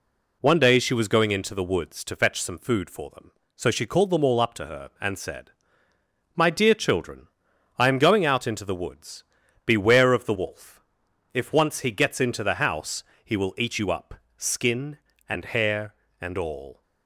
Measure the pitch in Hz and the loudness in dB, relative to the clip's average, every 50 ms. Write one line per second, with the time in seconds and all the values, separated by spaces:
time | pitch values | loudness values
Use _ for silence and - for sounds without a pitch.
0 | _ _ _ _ _ _ _ _ - 135 165 - 127 123 123 127 - - 131 113 | _ _ _ _ _ _ _ _ 4 4 4 6 6 6 6 4 4 0 -2 -2
1 | 110 101 - 113 110 107 101 98 95 - 101 98 92 87 95 87 85 - - - | 0 2 2 2 2 2 0 -4 -4 -6 -6 -6 -2 0 0 -2 -2 -4 -12 -16
2 | - - 98 - 120 107 - - - - 92 - - - 120 101 87 - - - | -12 -12 -4 -2 -2 -2 -2 -4 -8 -8 -10 -10 -4 -2 -2 -2 -2 -6 -12 -14
3 | 76 67 _ - _ - _ _ _ _ _ _ - 123 - - 120 - - 170 | -14 -14 _ -20 _ -20 _ _ _ _ _ _ -2 -2 0 0 -6 -2 0 0
4 | 202 190 180 160 147 131 123 117 117 - _ - 80 73 78 71 67 - _ _ | 0 2 0 0 2 2 2 0 0 -2 _ -14 -12 -12 -12 -14 -14 -18 _ _
5 | 101 101 98 - - - 73 64 64 _ _ _ _ _ _ _ _ _ _ _ | -6 -6 -6 -6 -10 -10 -12 -12 -16 _ _ _ _ _ _ _ _ _ _ _
6 | _ _ _ _ _ _ _ - 160 175 160 - 208 220 214 214 - - 113 85 | _ _ _ _ _ _ _ 0 0 0 2 2 2 2 2 2 2 0 0 0
7 | 76 - 69 65 67 _ _ _ _ _ _ _ _ _ _ - 123 131 135 131 | -2 -8 -18 -18 -20 _ _ _ _ _ _ _ _ _ _ 2 2 2 4 6
8 | 139 165 208 214 170 147 135 123 - 123 110 - 104 95 95 87 87 71 - _ | 6 6 6 4 2 2 0 0 -2 -4 -6 -4 -4 -6 -6 -4 -6 -10 -10 _
9 | - - - - _ _ _ _ _ _ _ _ _ - 117 107 95 110 120 127 | -20 -20 -20 -20 _ _ _ _ _ _ _ _ _ 0 0 2 6 6 6 8
10 | 131 127 127 117 - - 107 92 87 - - _ - - - _ _ _ _ _ | 8 6 4 2 0 -4 -4 -4 -4 -8 -10 _ -20 -20 -20 _ _ _ _ _
11 | _ _ _ _ _ _ _ 127 117 - - 151 156 151 - - - 131 104 - | _ _ _ _ _ _ _ -6 -6 0 2 2 2 2 -2 -6 -6 -6 0 0
12 | 143 139 - - 131 123 117 - 107 101 87 95 147 127 82 78 - - - - | -2 -2 0 -2 -2 -2 -2 -2 -2 -2 -2 0 -2 -4 -4 -6 -8 -8 -10 -10
13 | _ _ _ _ _ _ 113 98 98 95 - - 120 117 - - 104 90 85 78 | _ _ _ _ _ _ -2 -2 -2 -4 -2 -6 -6 -6 -4 -4 -2 -2 -2 -4
14 | _ _ - - _ _ _ _ - - - - - 123 117 123 139 147 147 _ | _ _ -20 -20 _ _ _ _ -6 -6 -6 0 0 0 0 0 -6 -10 -12 _
15 | _ _ _ _ _ - 110 - - - - 117 110 107 104 104 107 104 _ _ | _ _ _ _ _ -8 -8 -8 -8 -4 -2 0 0 0 -2 -4 -6 -10 _ _
16 | _ _ _ _ 87 90 92 95 85 80 73 67 69 67 64 _ _ _ _ _ | _ _ _ _ -10 -8 -6 -6 -6 -6 -8 -10 -14 -16 -20 _ _ _ _ _
17 | _ | _